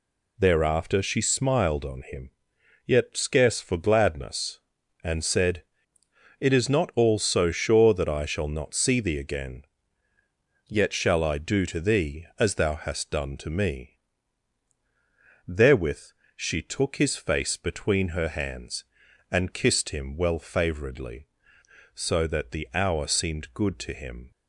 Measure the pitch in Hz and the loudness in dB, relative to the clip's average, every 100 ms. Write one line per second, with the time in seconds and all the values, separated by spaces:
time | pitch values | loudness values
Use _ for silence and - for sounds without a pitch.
0 | _ _ _ - 95 82 78 80 - 98 | _ _ _ 0 4 4 4 0 0 -2
1 | 95 117 - - 135 131 87 73 69 65 | 0 -4 -2 -2 0 2 2 0 -6 -12
2 | - 71 62 _ _ _ _ _ - 123 | -12 -14 -14 _ _ _ _ _ 2 2
3 | - - - 139 123 - - 87 104 110 | 2 -8 0 4 4 2 -4 -2 2 4
4 | 101 78 58 - - - _ _ _ _ | 4 0 -10 -8 -8 -12 _ _ _ _
5 | 85 82 - 101 90 90 _ _ _ _ | -4 -4 0 2 2 0 _ _ _ _
6 | _ _ _ _ 139 131 117 143 180 - | _ _ _ _ 2 2 4 0 0 2
7 | 117 107 - 107 87 82 - 110 113 95 | 4 2 0 2 0 0 4 8 8 6
8 | 82 73 73 - 76 76 71 - - 127 | 0 -2 -4 -4 -4 -4 -6 -2 0 0
9 | 98 73 67 71 67 64 _ _ _ _ | 0 -4 -4 -6 -8 -12 _ _ _ _
10 | _ _ _ _ _ _ _ 107 98 - | _ _ _ _ _ _ _ 0 0 2
11 | - 85 80 73 78 104 90 85 87 110 | 2 2 2 -2 0 0 0 -2 2 2
12 | 76 73 - - 110 - 80 76 - 73 | 0 -6 -16 -2 0 2 0 0 -6 -8
13 | - 78 69 69 78 82 98 65 60 _ | -6 -6 -6 -8 -6 -2 -2 -4 -12 _
14 | _ _ _ _ _ _ _ _ _ _ | _ _ _ _ _ _ _ _ _ _
15 | _ _ _ _ - 90 123 123 78 69 | _ _ _ _ -8 6 6 6 2 -4
16 | - _ _ - - 82 - - 139 - | -12 _ _ -10 -4 -4 -4 -2 -2 0
17 | 143 - - 73 69 - 90 - - 98 | -2 -2 -2 -2 -2 -4 -6 -6 0 0
18 | 92 80 80 78 69 64 60 - - _ | 0 -2 -4 -4 -8 -8 -12 -14 -14 _
19 | _ _ _ 90 92 - 127 - - 76 | _ _ _ -2 -2 0 0 0 -4 -8
20 | 67 76 87 82 - 95 85 71 69 64 | -8 -2 -2 -2 -4 -2 -2 -2 -10 -10
21 | 62 58 - _ _ _ _ - - - | -12 -12 -20 _ _ _ _ -20 -20 -12
22 | - 87 80 78 - 80 76 87 98 80 | -2 0 0 -2 -4 -8 -4 -2 0 0
23 | 71 - 85 78 - - 104 87 - 69 | 0 -2 -2 -6 -8 -2 -2 -2 -10 -10
24 | 65 58 62 _ | -12 -12 -18 _